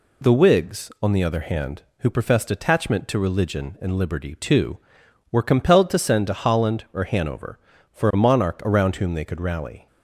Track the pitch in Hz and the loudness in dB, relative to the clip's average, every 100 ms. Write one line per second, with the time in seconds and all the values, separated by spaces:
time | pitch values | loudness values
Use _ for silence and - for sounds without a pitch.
0 | _ _ 127 120 190 104 80 98 - - | _ _ 2 6 6 4 0 -14 -16 -4
1 | 104 98 87 80 - 82 67 78 _ _ | 0 2 0 -2 -4 -4 -4 -8 _ _
2 | 120 120 - 120 - 104 - 165 - 104 | -2 -2 0 0 0 -4 0 0 0 -4
3 | - 110 95 95 85 76 69 - 95 92 | -2 -2 -2 0 -2 -4 -8 -8 -4 -2
4 | 90 78 69 76 - 139 65 - _ _ | -2 -6 -8 -12 0 0 0 -8 _ _
5 | _ _ _ 117 - 131 151 180 185 175 | _ _ _ -2 2 0 4 4 4 -2
6 | - 110 101 - 123 113 110 110 - 92 | 0 0 0 -2 0 2 0 -2 -6 -8
7 | 92 104 78 60 - - _ _ _ _ | -4 -2 -4 -6 -14 -18 _ _ _ _
8 | 110 98 120 131 90 - 107 101 95 - | 0 4 4 4 0 -4 0 2 2 0
9 | 92 82 76 82 87 85 65 55 _ _ | -4 -4 -6 -6 -4 -6 -8 -14 _ _